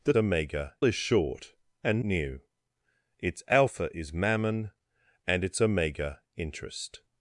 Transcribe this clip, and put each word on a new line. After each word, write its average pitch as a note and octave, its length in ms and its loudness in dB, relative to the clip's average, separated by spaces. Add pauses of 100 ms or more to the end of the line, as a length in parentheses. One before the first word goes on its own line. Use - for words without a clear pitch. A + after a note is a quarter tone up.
The C#3+ 120 4
omega D#2+ 680 0
is A2+ 100 4
short, - 600 0 (280)
and A2+ 220 0
new: D2+ 380 -2 (800)
its - 280 -4
alpha B2+ 460 2
is D#2 200 -8
Mammon, A2 580 -2 (540)
and F#2 180 2
its - 180 -2
omega D#2 600 0 (160)
Interest. - 640 -10 (200)